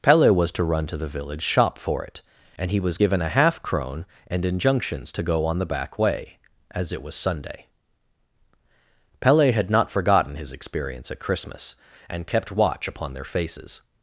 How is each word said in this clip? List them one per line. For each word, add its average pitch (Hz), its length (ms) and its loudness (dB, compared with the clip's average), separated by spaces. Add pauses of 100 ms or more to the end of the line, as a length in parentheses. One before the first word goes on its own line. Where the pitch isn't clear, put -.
Pelle 143 320 6
was 87 200 2
to 92 100 -2
run 80 240 0
to 80 100 -6
the 76 100 -4
village 71 360 -8
shop - 340 2
for - 260 -4
it, - 180 -14 (360)
and 87 140 -2
he 101 80 2
was 90 180 -2
given 95 260 2
a 80 80 0
half 135 320 2
krone 73 440 -4 (220)
and 90 180 -2
injunctions 90 680 0
to - 100 -4
go 80 220 0
on 82 140 0
the 92 60 0
back 71 340 -6
way, - 400 -2 (320)
as 90 220 -4
it 67 80 -6
was 73 140 -8
Sunday. - 520 -4 (1500)
Pelle 143 300 6
had 104 180 0
not 107 220 2
forgotten 90 440 2
his 73 180 -8
experience 67 580 -8
at - 80 -10
Christmas, - 560 -6 (340)
and 87 180 -6
kept - 240 -2
watch 98 360 0
upon 69 260 -6
their 67 120 -10
faces. - 560 -4 (220)